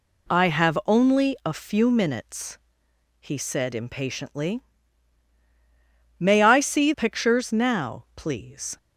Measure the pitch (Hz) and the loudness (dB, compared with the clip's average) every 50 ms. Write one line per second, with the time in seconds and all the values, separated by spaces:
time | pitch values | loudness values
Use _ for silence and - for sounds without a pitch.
0 | _ _ _ _ _ - 175 175 185 180 151 156 170 165 151 156 - - 214 233 | _ _ _ _ _ -2 2 2 2 2 2 2 2 2 2 0 0 2 4 4
1 | 254 262 269 269 269 269 262 - _ 160 156 - - - - 208 226 247 247 233 | 4 4 4 2 2 0 -2 -4 _ -6 -6 -6 -8 -4 0 2 2 4 4 2
2 | 196 156 131 110 - _ - - - - - _ _ _ _ _ _ _ _ _ | 0 0 -2 -6 -8 _ -14 -14 -14 -14 -16 _ _ _ _ _ _ _ _ _
3 | _ _ _ _ _ - 151 127 - - - 147 127 127 120 110 113 120 - 139 | _ _ _ _ _ -10 -8 -8 -8 -6 -4 -4 -4 -4 -4 -8 -8 -8 -8 -8
4 | 135 131 - - 143 - _ 143 151 170 214 254 _ _ _ _ _ _ _ _ | -6 -6 -6 -8 -12 -10 _ -6 -6 -4 -6 -8 _ _ _ _ _ _ _ _
5 | _ _ _ _ _ _ _ _ _ _ _ _ _ _ _ _ _ _ _ _ | _ _ _ _ _ _ _ _ _ _ _ _ _ _ _ _ _ _ _ _
6 | _ _ _ _ 170 190 208 208 208 214 240 285 277 - - 302 285 294 302 - | _ _ _ _ 2 4 4 6 6 6 6 4 2 0 0 0 0 0 0 0
7 | 240 226 - - - 233 233 254 240 - 226 220 240 254 240 190 139 117 113 - | -2 -4 -4 -2 0 0 0 0 -2 -2 -2 -2 0 0 -2 -2 -4 -6 -8 -12
8 | - _ _ - - 160 139 101 120 127 139 - - - - _ _ _ _ | -16 _ _ -10 -6 -6 -6 -6 -8 -16 -16 -14 -12 -12 -12 _ _ _ _